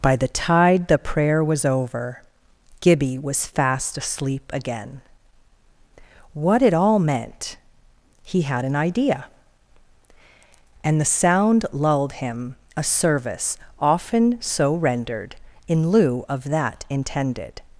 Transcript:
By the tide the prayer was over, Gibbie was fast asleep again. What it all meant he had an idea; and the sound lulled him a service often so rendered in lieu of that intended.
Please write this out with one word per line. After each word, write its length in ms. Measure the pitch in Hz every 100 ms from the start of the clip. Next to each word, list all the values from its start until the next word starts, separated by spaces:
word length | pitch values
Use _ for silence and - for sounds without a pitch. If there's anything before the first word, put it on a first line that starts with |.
By 140 | 135
the 120 | 131 131
tide 600 | - - 170 175 185 175
the 100 | 151
prayer 460 | - 156 151 156
was 200 | 156 151
over, 560 | 143 131 127 120 123 123 - _ _ _ _ -
Gibbie 380 | 180 160 135 131
was 260 | 139 139
fast 520 | - - 131 131 - -
asleep 540 | - - 135 135 -
again. 480 | 143 123 117 104 135 _ - _ _ _ _ _ _ _ - - - -
What 300 | 151 165 233
it 120 | 254
all 260 | 165 202 214
meant 580 | 156 131 117 - - - _ _ _ _ _ _
he 200 | - 185
had 220 | 143 123
an 120 | 131
idea; 500 | 143 165 180 277 131 - _ _ _ _ - _ _ _ - - _ _ _ _ -
and 180 | 156 156
the 40 |
sound 600 | 143 - 180 180 214 226 -
lulled 420 | 139 151 147 139
him 420 | - 127 117 123 131 _ -
a 80 |
service 720 | 143 - 170 147 123 85 - - - -
often 580 | 147 170 - 233 233 240
so 320 | - - 143
rendered 640 | 165 151 120 117 113 107 - - - -
in 220 | 160 165
lieu 360 | 220 156 123 -
of 160 | 139 139
that 380 | 156 127 - -
intended. 720 | 139 135 143 135 120 69 - -